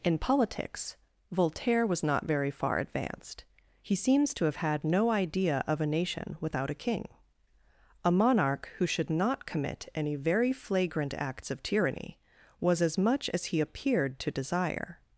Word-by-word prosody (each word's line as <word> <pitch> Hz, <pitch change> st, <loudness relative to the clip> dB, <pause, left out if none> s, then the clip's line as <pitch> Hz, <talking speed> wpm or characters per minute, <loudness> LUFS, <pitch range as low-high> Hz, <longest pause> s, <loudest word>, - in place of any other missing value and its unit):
In 170 Hz, -3 st, +3 dB
politics, 255 Hz, -, -1 dB, 0.4 s
Voltaire 230 Hz, -, +2 dB
was 175 Hz, -6 st, 0 dB
not 145 Hz, -2 st, +1 dB
very 140 Hz, -3 st, +1 dB
far 140 Hz, -, -1 dB
advanced. -, -, -6 dB, 0.4 s
He 200 Hz, -, 0 dB
seems 275 Hz, +8 st, +4 dB
to 170 Hz, -, 0 dB
have 150 Hz, -2 st, +1 dB
had 150 Hz, -2 st, -1 dB
no 195 Hz, +9 st, +3 dB
idea 185 Hz, -7 st, +1 dB
of 155 Hz, 0 st, 0 dB
a 155 Hz, -, +1 dB
nation 175 Hz, +5 st, -2 dB
without 140 Hz, -3 st, -2 dB
a -, -, -3 dB
king. 235 Hz, +9 st, -3 dB, 1.0 s
A 175 Hz, -, +5 dB
monarch 185 Hz, -, +3 dB
who 180 Hz, -, +3 dB
should 165 Hz, -1 st, -1 dB
not 190 Hz, +12 st, +1 dB
commit 145 Hz, -3 st, -5 dB
any 150 Hz, -2 st, -2 dB
very 190 Hz, -, +2 dB
flagrant 175 Hz, -, -1 dB
acts 135 Hz, -3 st, -6 dB
of -, -, -6 dB
tyranny, -, -, -1 dB, 0.4 s
was 175 Hz, -1 st, +3 dB
as 165 Hz, -2 st, +2 dB
much 235 Hz, +9 st, +2 dB
as 175 Hz, 0 st, -2 dB
he 160 Hz, -, 0 dB
appeared 150 Hz, -, 0 dB
to -, -, -2 dB
desire. 170 Hz, +5 st, -3 dB
170 Hz, 160 wpm, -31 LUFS, 150-210 Hz, 1.0 s, A